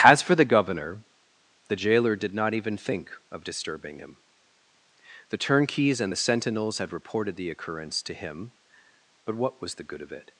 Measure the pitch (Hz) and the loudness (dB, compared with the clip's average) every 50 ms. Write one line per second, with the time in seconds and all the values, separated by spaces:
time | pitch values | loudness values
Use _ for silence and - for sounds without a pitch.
0 | - 123 143 143 - - 180 160 151 117 120 107 95 92 92 80 73 80 92 107 | 12 10 10 8 6 2 4 4 6 6 6 4 4 2 -4 -6 -6 -8 -12 -14
1 | 110 _ _ _ _ _ _ _ _ _ _ _ _ _ 107 92 95 104 113 120 | -18 _ _ _ _ _ _ _ _ _ _ _ _ _ -6 -2 2 4 4 4
2 | 120 117 107 95 104 101 95 107 107 110 110 113 101 113 104 98 - - 98 90 | 4 4 2 0 -2 -4 -2 0 0 0 0 -2 -4 -4 -6 -4 -4 -4 -4 -4
3 | - - - - _ _ 87 82 78 92 80 - - 85 78 76 76 76 76 69 | -6 -10 -18 -20 _ _ -16 -12 -10 -10 -10 -8 -8 -8 -8 -8 -10 -14 -14 -14
4 | 65 69 71 _ _ _ _ _ _ _ _ _ _ _ _ _ _ _ _ _ | -16 -18 -20 _ _ _ _ _ _ _ _ _ _ _ _ _ _ _ _ _
5 | _ - - - - _ - 107 - - 139 139 147 143 - 147 143 143 135 113 | _ -20 -20 -20 -8 _ -6 -6 0 2 4 4 4 2 0 0 2 2 2 0
6 | 113 95 90 - - - 120 120 - 127 110 110 107 110 107 - 98 85 90 80 | -2 -2 -2 -2 0 0 0 2 0 -2 -2 -2 -2 -4 -4 -6 -6 -6 -8 -12
7 | _ - - 110 104 101 87 95 90 85 80 - - - 82 80 80 76 - - | _ -6 -4 -4 -4 -4 -6 -6 -8 -8 -8 -8 -10 -10 -8 -8 -8 -8 -8 -8
8 | - - 85 - 95 82 76 78 107 123 _ _ _ _ _ - _ _ _ _ | -8 -8 -12 -10 -10 -10 -10 -10 -12 -14 _ _ _ _ _ -20 _ _ _ _
9 | _ _ _ _ _ - 110 113 123 131 - _ - 85 - - 80 73 76 73 | _ _ _ _ _ -8 -4 -2 -4 -4 -4 _ -12 -12 -10 -12 -12 -12 -12 -14
10 | 76 71 76 71 - - _ | -12 -14 -14 -16 -16 -20 _